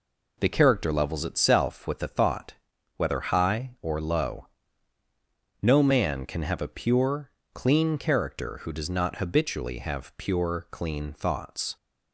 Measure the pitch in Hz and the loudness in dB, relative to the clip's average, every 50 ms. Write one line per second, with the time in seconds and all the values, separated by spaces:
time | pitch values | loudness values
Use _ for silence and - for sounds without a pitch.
0 | _ _ _ _ _ _ _ _ 101 95 - - 151 139 113 95 - 82 76 76 | _ _ _ _ _ _ _ _ -2 0 4 6 6 6 6 4 0 0 2 2
1 | 73 71 80 76 78 82 - - - - 127 98 71 - - - - - 76 - | 0 0 -2 -4 -4 -4 -2 0 4 4 4 4 4 0 -4 -6 -6 -6 -4 -4
2 | 76 73 _ - 113 87 69 - - - - _ _ _ _ _ _ _ _ - | -6 -6 _ 0 2 2 0 -4 -8 -16 -20 _ _ _ _ _ _ _ _ -2
3 | 85 76 73 65 - - - 92 90 92 104 117 131 127 120 _ - 80 76 78 | 0 0 0 -2 -2 0 2 2 2 2 0 -2 -4 -10 -12 _ -4 -4 -2 -2
4 | 78 78 85 80 71 60 55 58 - _ _ _ _ _ _ _ _ _ _ _ | 0 0 0 0 0 -2 -4 -8 -14 _ _ _ _ _ _ _ _ _ _ _
5 | _ _ _ _ _ _ _ _ _ _ _ _ - 113 135 147 143 139 139 127 | _ _ _ _ _ _ _ _ _ _ _ _ 4 6 6 6 6 4 4 4
6 | 101 78 69 67 67 - - 85 78 80 92 - 78 73 _ - - 120 120 123 | 2 0 -2 -4 -6 -6 -4 -4 -2 -2 -2 -2 -4 -8 _ -4 0 2 2 2
7 | 131 135 143 147 143 _ _ _ _ _ _ - - 127 143 156 160 160 156 139 | 2 0 -2 -4 -8 _ _ _ _ _ _ -2 2 2 2 4 2 0 -2 -2
8 | - 160 143 113 80 67 - - 65 55 52 - - 82 76 78 76 87 90 90 | 0 0 0 0 0 -2 -6 -8 -8 -8 -8 -8 -8 -8 -6 -6 -6 -4 -2 0
9 | 90 80 - - 98 87 92 156 160 - - - 62 62 62 60 - 78 71 67 | -2 -2 -2 -4 -6 0 0 0 0 0 -6 -6 -6 -6 -6 -6 -4 -6 -6 -6
10 | - - _ - - - 92 87 87 85 85 82 - _ - - 87 82 76 73 | -8 -12 _ -8 -4 -2 0 0 0 0 -2 -6 -6 _ -8 -6 -4 -4 -2 -4
11 | 73 73 73 _ - 90 76 110 85 - _ - - - - _ _ _ _ _ | -4 -6 -8 _ -2 -2 -2 -2 -6 -10 _ -10 -8 -8 -10 _ _ _ _ _
12 | _ _ | _ _